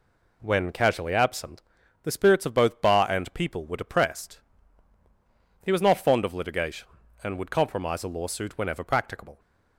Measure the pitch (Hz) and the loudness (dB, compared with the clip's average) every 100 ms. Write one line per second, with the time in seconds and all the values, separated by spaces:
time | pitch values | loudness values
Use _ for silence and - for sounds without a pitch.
0 | _ _ _ _ 107 101 90 - 117 - | _ _ _ _ 0 0 0 2 0 2
1 | 85 98 127 - - 90 _ _ _ _ | -2 2 0 -2 -14 -18 _ _ _ _
2 | - - 196 190 139 120 117 - 104 101 | -10 2 4 4 2 2 2 2 4 4
3 | 98 95 90 - 87 87 78 87 - 175 | 4 -2 -4 -6 -6 -6 -8 -10 -2 0
4 | 98 - - - _ _ _ _ _ _ | 0 -2 -16 -20 _ _ _ _ _ _
5 | _ _ _ _ _ _ - 190 196 185 | _ _ _ _ _ _ -4 2 4 4
6 | - 123 101 90 87 85 82 - - _ | 4 2 2 -4 -4 -2 -4 -6 -18 _
7 | _ _ 101 92 92 160 151 98 87 85 | _ _ -8 -6 -4 0 0 -2 -4 -4
8 | 95 82 87 - 104 - 95 82 85 127 | -6 -6 -8 -6 -8 -6 -6 -6 -2 -2
9 | - - - - _ _ _ | -2 -16 -16 -20 _ _ _